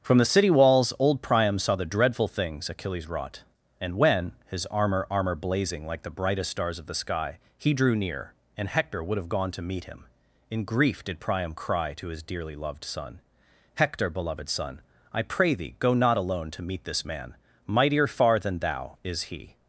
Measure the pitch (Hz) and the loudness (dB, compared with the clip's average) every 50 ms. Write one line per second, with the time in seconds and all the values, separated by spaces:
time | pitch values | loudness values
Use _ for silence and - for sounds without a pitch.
0 | _ - 127 123 120 - - 196 202 196 165 135 135 131 131 131 123 - - - | _ 6 6 6 6 6 6 6 6 8 8 8 8 8 8 6 4 2 0 2
1 | 131 147 147 131 - - 123 113 110 104 98 95 - - 101 92 90 80 95 101 | 2 2 2 2 0 2 4 4 4 4 2 2 2 0 0 0 0 -2 2 2
2 | 120 127 120 - 113 98 - - 92 82 78 76 - - 85 - - 98 92 87 | 2 2 4 0 -2 0 0 -2 -2 -2 -4 -8 -10 -10 -10 -8 -6 -6 -6 -6
3 | 76 78 85 76 67 65 - - - _ _ _ _ _ _ _ 92 87 87 98 | -6 -6 -6 -6 -6 -6 -12 -18 -20 _ _ _ _ _ _ _ -6 -6 0 4
4 | 143 156 117 92 90 85 - _ _ _ 98 90 - - - 104 104 101 98 95 | 4 4 4 2 0 -4 -10 _ _ _ -8 -8 -6 -4 0 0 2 2 2 0
5 | 95 - 98 98 92 92 87 76 85 90 92 98 98 85 90 76 78 78 82 82 | 0 0 0 0 0 0 -2 -2 -2 -2 0 0 -2 -2 -4 -8 -6 -8 -8 -6
6 | - 85 78 - 92 95 101 98 90 - - - 90 87 85 85 78 - 82 - | -8 -12 -6 -2 -2 0 0 0 -2 -4 -4 -4 -4 -4 -4 -8 -10 -8 -8 -8
7 | - - 90 80 78 71 80 - _ _ _ _ - 147 147 131 135 127 113 107 | -4 -4 -4 -4 -4 -6 -8 -12 _ _ _ _ 0 0 2 4 4 4 4 2
8 | 101 90 73 67 - - _ _ _ _ _ - 104 95 - 160 156 - - 90 | 0 -2 -4 -6 -10 -12 _ _ _ _ _ -6 -6 0 0 -2 -2 -2 -6 -8
9 | 82 87 107 101 85 85 110 98 95 92 90 - 85 87 95 90 - - - - | -4 -2 -4 -4 -2 -2 -2 -2 -2 -2 -4 -6 -6 -6 -6 -6 -8 -10 -16 -18
10 | - _ _ _ _ _ _ _ _ _ 113 113 104 - 110 120 151 135 98 - | -18 _ _ _ _ _ _ _ _ _ -6 -6 -4 -2 0 2 2 2 0 -2
11 | - - 87 80 - - 98 95 87 85 78 - - - 98 87 82 76 71 - | -8 -10 -10 -6 -4 -2 -2 -2 -2 -4 -6 -10 -4 -2 -2 -2 -2 -4 -6 -8
12 | - 85 82 78 80 - 92 87 80 78 76 73 76 76 73 73 - - - - | -8 -8 -8 -10 -8 -8 -8 -8 -8 -8 -10 -8 -8 -8 -8 -10 -12 -10 -10 -10
13 | 71 62 58 - _ _ _ _ _ _ _ _ _ _ _ - 156 143 - - | -10 -12 -14 -18 _ _ _ _ _ _ _ _ _ _ _ -2 -2 -2 0 -4
14 | 110 87 80 92 87 82 80 78 76 - - - 78 67 65 - _ _ _ _ | -4 -2 -2 -4 -4 -4 -6 -6 -8 -8 -6 -6 -6 -8 -10 -14 _ _ _ _
15 | _ _ - 110 110 _ - - 185 175 135 90 80 62 - _ - 123 127 123 | _ _ -6 -6 -6 _ 0 2 2 2 2 0 -4 -10 -6 _ 2 2 4 4
16 | 120 120 117 107 92 90 92 87 80 80 78 - 90 87 95 90 _ 85 78 - | 4 4 2 2 0 -2 -2 -4 -4 -8 -8 -8 -6 -6 -6 -6 _ -6 -6 -6
17 | - 85 80 71 64 60 - _ _ _ _ _ _ - 101 117 135 147 143 147 | -6 -6 -8 -8 -10 -12 -16 _ _ _ _ _ _ -2 2 2 2 2 2 2
18 | 147 135 - - 131 117 113 107 - 101 92 85 87 80 71 65 65 64 - _ | 0 0 2 4 4 6 6 4 2 -2 -2 -2 -2 -4 -4 -4 -8 -12 -16 _
19 | _ 90 87 78 - - 87 71 - - _ _ _ | _ -6 -6 -6 -8 -8 -10 -14 -14 -18 _ _ _